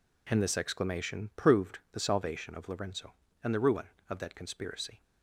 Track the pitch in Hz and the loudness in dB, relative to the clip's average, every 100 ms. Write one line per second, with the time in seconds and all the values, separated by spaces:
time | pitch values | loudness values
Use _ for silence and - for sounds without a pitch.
0 | _ _ - 110 95 - - - 95 87 | _ _ 0 2 2 0 -4 -2 -2 -2
1 | - 95 104 - 160 110 92 - _ - | -4 -6 -8 4 6 8 4 -10 _ -6
2 | - 101 87 78 - 80 - 92 98 92 | 0 0 0 -6 -10 -12 -8 -8 -8 -10
3 | - _ _ _ 117 110 135 95 - _ | -14 _ _ _ -2 4 4 2 -4 _
4 | _ 92 87 - 90 - 98 - - - | _ -8 -8 -10 -12 -10 -10 -10 -12 -14
5 | _ _ | _ _